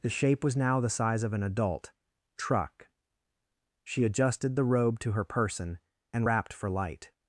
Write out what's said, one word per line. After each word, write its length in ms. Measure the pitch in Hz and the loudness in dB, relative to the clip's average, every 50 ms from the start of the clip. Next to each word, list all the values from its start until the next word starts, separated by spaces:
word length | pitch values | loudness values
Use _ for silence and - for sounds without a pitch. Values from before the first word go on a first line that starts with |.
The 80 | - 120 | -2 -4
shape 340 | - - 143 135 139 139 - | -2 2 2 2 2 2 2
was 140 | 147 123 | 0 0
now 220 | 135 131 127 131 131 | 2 2 2 2 2
the 100 | 123 113 | 2 0
size 340 | - - 117 113 113 110 117 | 0 0 0 0 0 0 0
of 100 | 107 107 | 0 0
an 100 | 104 101 | 0 -2
adult; 480 | 98 95 117 110 95 80 - - - _ _ _ _ _ _ _ _ _ | 0 0 0 0 0 0 -4 -8 -14 _ _ _ _ _ _ _ _ _
truck 500 | - - - 135 104 80 - _ - - _ _ _ _ _ _ _ _ _ _ _ _ _ _ _ _ _ _ _ _ | -10 -2 0 0 0 0 -4 _ -20 -20 _ _ _ _ _ _ _ _ _ _ _ _ _ _ _ _ _ _ _ _
she 200 | - - 131 120 | -6 0 0 2
adjusted 520 | 110 101 135 131 131 120 - - 135 131 | 2 4 2 2 2 2 0 -2 -2 0
the 80 | 139 135 | 0 2
robe 360 | 123 127 123 120 117 113 - | 2 4 4 4 2 0 0
to 120 | - 120 | -2 -2
her 120 | 101 110 98 | -2 -2 -2
person, 560 | _ - 120 110 98 - - 90 87 85 85 _ _ _ _ _ _ - | _ 0 0 0 0 -2 -6 -6 -6 -8 -10 _ _ _ _ _ _ -4
and 160 | 117 113 | 0 0
rapped 300 | 120 113 110 - - - | 2 2 0 -2 -4 -10
for 160 | - - 101 | -8 -4 -2
light. 420 | 92 95 95 85 76 - - - _ _ _ | -2 -2 -2 -4 -6 -12 -16 -20 _ _ _